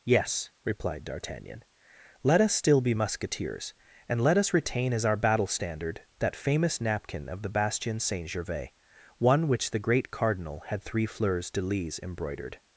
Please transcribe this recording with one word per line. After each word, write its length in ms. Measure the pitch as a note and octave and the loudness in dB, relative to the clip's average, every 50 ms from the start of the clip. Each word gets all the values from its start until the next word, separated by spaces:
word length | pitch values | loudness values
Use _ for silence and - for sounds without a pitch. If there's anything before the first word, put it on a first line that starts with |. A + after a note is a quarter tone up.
| _ | _
"Yes," 460 | A#2+ A#2+ G#2 - - - - - - _ _ _ | 4 4 4 4 0 -4 -6 -6 -10 _ _ _
replied 380 | G#2 G#2+ _ - F2 D#2 D2+ - | -4 -4 _ -4 -4 -4 -4 -8
D'Artagnan, 600 | - C2+ D#2 - - D2 A1+ G1+ G1+ - A#2 - _ _ _ _ _ - - - - - _ - | -8 -8 -8 -8 -10 -10 -12 -12 -14 -14 -16 -16 _ _ _ _ _ -20 -20 -20 -20 -20 _ 2
"let 180 | B2+ D#3+ F#3 | 4 6 6
us 140 | G#3+ G#3 - | 6 4 2
still 260 | - - D#3 D3 C3+ | 2 4 6 6 6
be 140 | B2 B2 | 6 2
musketeers, 840 | A2+ A2 A2 G#2 - - - - - - F#2+ C2 G1+ G1+ - - _ _ _ _ - - _ - | 2 2 0 -2 -2 -6 -6 -6 -4 -4 -4 -6 -6 -8 -10 -14 _ _ _ _ -20 -20 _ -2
and 140 | - A#2 | 0 4
let 160 | A#2 C#3+ F3+ G3 | 4 4 4 4
us 160 | G3 - - | 2 4 2
retain 400 | E3 - - - B2 B2+ B2+ A#2+ | 2 2 0 -2 -2 0 0 0
as 100 | A2+ A2+ | 2 2
our 120 | A2 G#2+ | 2 2
battle 320 | G#2 A#2 A2 A2 A2+ G2+ F#2 | 4 4 4 4 4 2 0
standard 540 | - - G2+ F2 D#2+ D#2 E2 E2 D#2+ - - _ _ _ | -2 -4 -4 -4 -4 -4 -4 -6 -6 -6 -14 _ _ _
that 160 | - G2+ - | -2 -2 -2
famous 440 | - - C3+ C#3+ D#3 E3+ D#3 - - | -2 -2 0 2 2 2 0 -2 -2
napkin 480 | A#2 A2 G#2+ G2+ - - - D#2+ C#2+ C2 | -2 -2 -2 -2 -4 -8 -8 -8 -8 -8
of 140 | E2 G2 | -8 -6
the 80 | G#2+ F#2+ | -8 -2
bastion 480 | G#2+ G#2+ G#2 G#2+ - - - A#2 A2 A2 | 0 0 0 0 -2 -2 -4 -4 -2 -2
Saint 320 | - - G#2 F2+ E2 D#2+ | -2 -2 -2 -4 -4 -6
Gervais, 440 | - F2+ E2 F2 E2+ D2 B1+ - _ _ _ _ _ - - - _ _ | -6 -6 -4 -4 -4 -6 -6 -8 _ _ _ _ _ -20 -20 -20 _ _
one 300 | A#2 B2 C3+ D#3 E3 D3+ | 4 4 4 4 4 2
which 240 | B2 - - - | 2 0 0 -4
the 80 | - G#2+ | -4 -2
great 320 | G#2 A2+ A#2+ C3 - - | 2 2 2 2 2 -2
cardinal 500 | - - A#2 A2+ G#2 F#2 F2 D2+ D2+ D#2 - - | -4 0 0 0 0 0 -4 -8 -8 -10 -6 -6
had 160 | G#2+ G#2 - | -8 -6 -6
three 240 | - - A2+ A2 G#2+ | -4 -2 -2 -2 -2
fleurs 420 | - - A2 G2 F#2 F2 F2 - | -2 -2 0 0 0 0 -4 -4
de 120 | - G2+ | -4 -2
lis 360 | F#2 F#2 G#2 G2 F2 D#2 - - | -2 0 -2 -2 -2 -4 -6 -8
embroidered." 600 | - F2+ F2 E2 E2+ D2 C#2+ C2+ - - - - _ _ _ | -8 -10 -6 -6 -6 -6 -6 -8 -8 -12 -12 -14 _ _ _